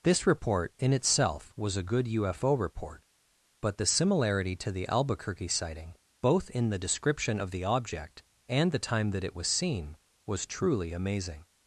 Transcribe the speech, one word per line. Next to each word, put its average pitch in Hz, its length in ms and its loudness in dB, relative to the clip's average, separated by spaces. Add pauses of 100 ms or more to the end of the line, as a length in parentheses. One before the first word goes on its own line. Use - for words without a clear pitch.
This 175 220 4
report, 98 540 2
in 131 140 4
itself, 120 600 0
was 101 220 -2
a 95 60 -2
good 120 240 0
U 110 180 2
F 92 180 -2
O 135 120 4
report, - 480 -6 (580)
but 104 160 -2
the 107 80 0
similarity 107 680 2
to - 160 -6
the 92 160 -4
Albuquerque 107 600 0
sighting, 80 460 -6 (280)
both 165 280 4
in 120 220 0
the 98 80 -2
description 107 600 -2
of 95 140 -4
the 90 140 -4
object 104 580 -4 (240)
and 151 240 2
the 135 80 -2
time 107 320 0
that 95 140 -2
it - 100 -6
was 85 120 -4
seen, 90 500 -2 (260)
was 101 220 -4
truly 95 460 0
amazing. 90 560 -4 (180)